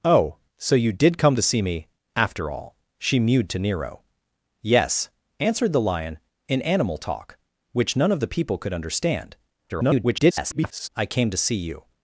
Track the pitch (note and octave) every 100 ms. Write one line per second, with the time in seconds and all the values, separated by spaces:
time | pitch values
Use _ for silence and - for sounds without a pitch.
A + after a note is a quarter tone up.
0 | E3+ D#3 D2+ - _ _ - C3+ A#2 F#2+
1 | D#3+ E3+ D3+ B2+ - A#2+ F#2+ E2 - _
2 | _ - A2+ - D#2 C2+ - _ _ _
3 | - C3 A2+ B2+ F#2 F#2 G2+ F2+ C2+ -
4 | _ _ _ _ _ _ G#2+ A#2 C#2+ -
5 | - _ _ _ G3 A3+ A#3 C#3+ G#2+ E2+
6 | D#2+ D#2 _ _ - C3+ - F#3+ A2 D#2
7 | - C#2 - - _ _ _ A#2+ A#2 C3
8 | F3 F3+ A2 - - F#2+ G2 F2+ D#2+ -
9 | E3+ G#2 - - _ _ _ F2 B2+ C3+
10 | A#2+ - D#3+ - B2+ - D#3 - - -
11 | G#2 - A#2 F#2+ - A2 E2+ C#2 _ _